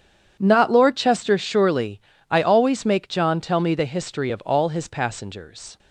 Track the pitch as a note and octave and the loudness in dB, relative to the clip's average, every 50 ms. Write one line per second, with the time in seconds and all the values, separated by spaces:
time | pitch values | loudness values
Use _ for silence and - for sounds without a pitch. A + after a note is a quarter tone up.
0 | _ _ _ _ _ _ _ _ G3 G3 A3 A#3 A#3 - A#3 A#3+ B3+ C#4 C4+ - | _ _ _ _ _ _ _ _ 2 4 4 4 4 4 4 4 4 4 2 2
1 | - B3+ A#3+ - - - G3+ F#3 - - - G#3+ G3 F#3 D#3 C3 A2+ G#2 G2+ - | 2 2 2 2 2 0 0 0 0 -2 0 2 2 2 2 0 -4 -6 -10 -16
2 | _ _ _ _ _ _ - E3 - E3+ G3+ A3+ B3 C4 C4+ A3 - A3 G3+ F#3+ | _ _ _ _ _ _ 0 0 2 4 4 4 4 2 -2 -2 -2 -2 -2 -2
3 | - _ - F#3 E3+ D#3+ D#3+ E3 - - F3+ E3+ E3+ E3+ E3 D3+ D3+ B2+ C#3+ F3+ | -2 _ -4 -2 0 0 0 -2 -2 -2 -2 0 0 0 0 -2 -4 -4 -4 -8
4 | E3+ - - D3+ C#3 B2 A#2 A2 - - C3+ C#3+ D#3 E3+ D3+ F3 - - - D3+ | -8 -8 -8 -6 -4 -4 -6 -6 -4 -2 -2 0 0 -2 -4 -8 -10 -8 -6 -6
5 | C3 A#2 - - A2 G2 F#2+ G2+ E2 D2+ - - - - - _ _ _ | -6 -6 -6 -10 -14 -14 -14 -14 -18 -18 -20 -20 -20 -20 -20 _ _ _